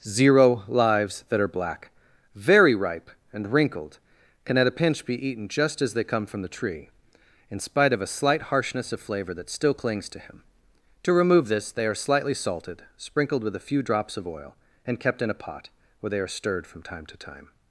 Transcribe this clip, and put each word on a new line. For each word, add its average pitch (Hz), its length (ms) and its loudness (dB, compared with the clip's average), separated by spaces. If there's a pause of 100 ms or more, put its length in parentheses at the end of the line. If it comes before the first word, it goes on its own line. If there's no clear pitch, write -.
Zero 123 640 6
lives 110 600 2
that 110 100 2
are 101 80 2
black, 87 440 -6 (420)
very 151 400 6
ripe, 90 380 -4 (200)
and 104 220 -6
wrinkled, 131 460 -2 (460)
can 127 120 2
at 127 80 6
a 127 60 4
pinch 160 340 0
be 123 80 -4
eaten 120 340 -6
just 147 320 -2
as 120 140 0
they 113 100 -2
come 110 220 -2
from 101 160 -8
the 92 60 -8
tree, 85 420 -8 (640)
in 98 80 -10
spite 143 340 2
of 101 80 -2
a 98 60 -4
slight 147 360 0
harshness 131 480 -2
of 113 80 -6
flavor 98 360 -6
that 87 160 -12
still 143 240 0
clings 107 340 -6
to - 80 -18
him. - 240 -20 (600)
To 180 100 2
remove 175 360 6
this 104 220 -2
they 113 140 -4
are 107 100 0
slightly 139 380 0
salted, 87 480 -6 (160)
sprinkled 143 460 -2
with 104 120 -4
a 92 120 -12
few 143 160 -2
drops 107 340 -2
of 98 80 -10
oil, 76 300 -12 (320)
and 123 120 -4
kept 123 220 0
in 113 80 -2
a 104 60 -2
pot, - 340 -14 (300)
where 107 100 -6
they 101 100 -2
are 95 80 -2
stirred 92 380 -6
from - 160 -18
time 80 240 -14
to - 120 -20
time. 71 340 -20 (180)